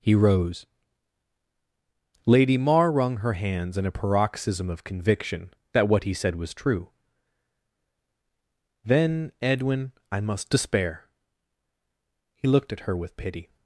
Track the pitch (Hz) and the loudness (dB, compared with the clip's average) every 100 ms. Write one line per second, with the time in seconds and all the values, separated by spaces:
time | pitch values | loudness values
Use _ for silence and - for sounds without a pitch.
0 | - 107 104 95 87 87 - _ _ _ | 4 4 6 4 0 -6 -16 _ _ _
1 | _ _ _ _ _ _ _ _ _ _ | _ _ _ _ _ _ _ _ _ _
2 | _ _ - 123 131 131 135 160 170 143 | _ _ 4 4 4 2 2 4 4 2
3 | 127 123 117 92 101 92 90 92 95 - | -2 -2 -4 -4 -4 -4 -4 -4 -4 -4
4 | 101 101 104 - - 92 90 85 - 92 | 0 2 0 -2 -6 -4 -6 -8 -8 -2
5 | 90 104 - 85 92 _ _ 120 104 104 | 0 0 -2 -10 -12 _ _ 0 4 2
6 | 98 92 95 85 85 - 143 104 90 _ | 0 -2 -4 -4 -10 -4 -2 -2 -6 _
7 | _ _ _ _ _ _ _ _ _ _ | _ _ _ _ _ _ _ _ _ _
8 | _ _ _ _ _ _ _ _ 110 139 | _ _ _ _ _ _ _ _ 2 2
9 | 160 160 160 _ 127 135 131 131 131 _ | 2 -2 -6 _ -2 -2 -2 -4 -6 _
10 | _ 101 107 101 - - - 107 87 80 | _ -4 -4 -6 -2 -2 0 -2 -2 -8
11 | _ _ _ _ _ _ _ _ _ _ | _ _ _ _ _ _ _ _ _ _
12 | _ _ _ _ 135 139 - 104 - 90 | _ _ _ _ 2 2 2 -8 -4 -4
13 | 85 - 95 87 82 _ | -6 -8 -10 -10 -16 _